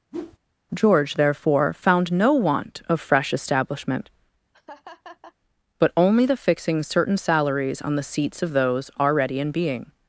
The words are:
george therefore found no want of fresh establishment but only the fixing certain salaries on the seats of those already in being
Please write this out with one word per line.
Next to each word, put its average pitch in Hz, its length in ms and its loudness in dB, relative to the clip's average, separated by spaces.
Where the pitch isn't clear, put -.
george 170 420 2
therefore 147 580 2
found 180 400 2
no 208 200 2
want 180 560 0
of 165 120 0
fresh - 320 0
establishment 135 760 -4
but - 180 2
only 214 300 4
the 262 100 0
fixing 160 460 -2
certain 180 340 0
salaries 139 640 0
on 147 160 -2
the 143 60 -2
seats - 400 -6
of 170 100 -4
those 131 460 0
already 139 420 0
in 147 120 -4
being 147 400 -4